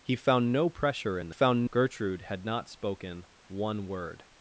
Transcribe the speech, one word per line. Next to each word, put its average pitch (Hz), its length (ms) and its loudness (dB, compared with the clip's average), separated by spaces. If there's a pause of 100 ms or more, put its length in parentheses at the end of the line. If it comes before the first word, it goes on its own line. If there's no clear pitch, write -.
He 127 140 -2
found 123 360 4
no 151 180 2
pressure 113 500 -2
in 85 120 -6
found. 120 420 4
Gertrude 107 520 0
had 92 220 -8
not 113 240 -4
spoken 92 560 -8 (220)
one 104 400 -4
word. 87 380 -8 (160)